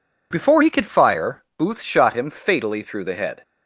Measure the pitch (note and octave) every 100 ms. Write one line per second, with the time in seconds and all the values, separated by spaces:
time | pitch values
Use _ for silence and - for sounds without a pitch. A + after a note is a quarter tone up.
0 | _ _ _ E3 - D#4 D#4 - - -
1 | B2+ F2 F#2 - _ - E3+ A3 - E3
2 | A#2+ A#2 C#3+ - - D#3+ G#2+ G#2+ G#2 G#2+
3 | F#2 F#2 F#2+ - _ _